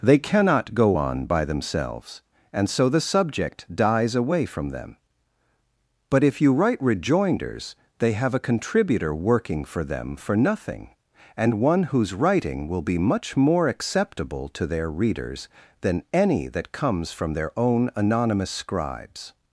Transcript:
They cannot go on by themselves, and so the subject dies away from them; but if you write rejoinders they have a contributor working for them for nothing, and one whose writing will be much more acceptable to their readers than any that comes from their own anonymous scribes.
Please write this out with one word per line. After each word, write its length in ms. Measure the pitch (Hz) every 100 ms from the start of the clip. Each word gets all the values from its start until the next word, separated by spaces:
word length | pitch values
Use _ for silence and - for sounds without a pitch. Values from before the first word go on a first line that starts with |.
They 140 | 107 143
cannot 560 | - 208 196 139 -
go 240 | 110 110
on 300 | 87 69 65
by 180 | 64 82
themselves, 760 | 73 73 - 82 64 58 - - _ _ _
and 160 | 104 98
so 200 | - 131
the 120 | 156
subject 680 | - 196 175 113 80 - -
dies 400 | 85 107 113 117
away 300 | 123 120 175
from 240 | 107 - 71
them; 280 | 65 58 - _ _ _ _ _ _ _ _ _ _ _
but 140 | 135
if 180 | 143 -
you 120 | 143
write 280 | 131 214 254
rejoinders 960 | 131 101 80 170 202 107 64 57 - - _ _
they 140 | 117
have 200 | 107 131
a 120 | 123
contributor 680 | - 117 - 220 196 101 82
working 520 | 76 95 120 - 78
for 180 | 71 90
them 320 | 71 67 64
for 220 | 71 - 104
nothing, 580 | 151 220 - 52 50 _ _ _ -
and 240 | - 113 104
one 240 | 131 180
whose 320 | 170 135 98
writing 540 | 98 160 196 78 67 76
will 140 | 90
be 140 | 80 87
much 380 | 95 220 -
more 320 | - 139 175 156
acceptable 800 | - - 190 202 - 67 69 69
to 200 | - 82
their 220 | 82 82
readers 600 | 78 113 69 62 67 - - - _
than 240 | 104 87 -
any 340 | 170 202 120 65
that 240 | 87 76
comes 400 | - 143 90 82
from 220 | - 82
their 180 | 78 78 -
own 320 | 120 120 123 -
anonymous 540 | 104 113 117 101 92
scribes. 840 | - - 95 71 60 53 - - _ _